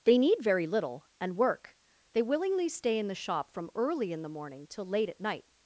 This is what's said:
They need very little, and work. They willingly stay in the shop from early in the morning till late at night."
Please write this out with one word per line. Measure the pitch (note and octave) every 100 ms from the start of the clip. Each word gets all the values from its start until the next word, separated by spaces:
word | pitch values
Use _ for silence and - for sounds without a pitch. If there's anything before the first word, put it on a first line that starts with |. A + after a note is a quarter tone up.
They | - B3
need | C#4 A4+
very | G#3+ F#3
little, | D#3+ G#3 D3 B2 _ _
and | F#3 F3+
work. | B3 - - _ _ _ _
They | A3+
willingly | A#3 D4+ F#4+ F#4+ F4
stay | - A#3+ A3
in | G#3
the |
shop | F#3+ - E3 -
from | - E3+
early | G#3 C4 E4 G3+
in | D#3+
the | D#3
morning | D3+ D3 C3+
till | D3 -
late | F#3+ G3+ G#3
at | -
night." | G#3 E3+ _ _